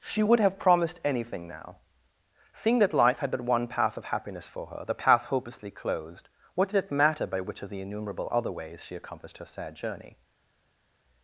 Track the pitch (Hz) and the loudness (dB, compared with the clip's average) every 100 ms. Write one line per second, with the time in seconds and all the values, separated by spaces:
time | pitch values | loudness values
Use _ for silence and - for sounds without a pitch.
0 | - 214 214 233 202 190 185 175 170 - | -4 -2 6 8 6 6 6 6 4 0
1 | 147 127 117 90 85 78 80 - _ _ | 0 0 -2 -6 -8 -12 -14 -18 _ _
2 | _ _ _ _ _ - 220 247 208 147 | _ _ _ _ _ -4 2 4 4 6
3 | 120 123 139 131 123 120 120 - 113 113 | 4 2 -2 -2 0 0 0 0 0 -2
4 | - 113 104 92 - - 82 82 87 113 | -6 -6 -6 -10 -10 -12 -10 -10 -8 0
5 | - 120 - 135 123 - 104 - 107 85 | 4 4 4 -4 -4 -12 -14 -8 -4 -4
6 | 80 87 _ _ _ - 190 202 185 143 | -6 -16 _ _ _ -2 0 0 0 2
7 | 151 151 101 95 95 - 98 101 95 104 | 2 2 -2 -2 -4 -8 -8 -8 -6 -6
8 | 107 92 87 120 113 85 80 82 - 87 | -6 -6 -2 -2 -2 -8 -10 -12 -12 -12
9 | - 82 82 - - - 82 78 113 101 | -10 -14 -14 -14 -12 -10 -10 -8 -8 -8
10 | - 104 _ _ _ _ _ _ _ _ | -14 -20 _ _ _ _ _ _ _ _
11 | _ _ | _ _